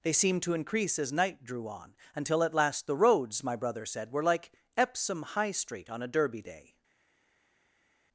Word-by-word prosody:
They 160 - 0
seemed 185 +2 +5
to 175 -1 0
increase 170 +5 0
as 145 -3 -3
night 180 -3 +1
drew 120 -2 -8
on, 105 -1 -13 0.2
until 155 +2 +1
at 160 -1 -1
last 150 -2 +2
the 145 - 0
roads, 135 - +4
my 125 -2 -2
brother 115 -1 -5
said, 110 0 -6
were 145 +2 -1
like 170 0 +1 0.2
Epsom 240 -8 +1
High 210 +6 -2
Street 175 - -4
on 115 +1 -8
a 125 - -5
Derby 135 -4 0
Day. - - -18
150 Hz, 185 wpm, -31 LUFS, 125-175 Hz, 0.2 s, seemed